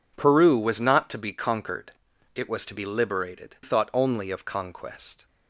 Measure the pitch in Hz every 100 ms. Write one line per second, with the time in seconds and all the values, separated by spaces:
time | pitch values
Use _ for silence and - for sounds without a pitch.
0 | _ - 143 147 170 123 110 110 120 143
1 | - 117 104 - - 110 - 92 - _
2 | _ _ _ - 123 107 - 107 98 107
3 | 113 98 90 90 - - - 117 107 123
4 | 131 117 95 92 - 98 92 - - -
5 | - - _ _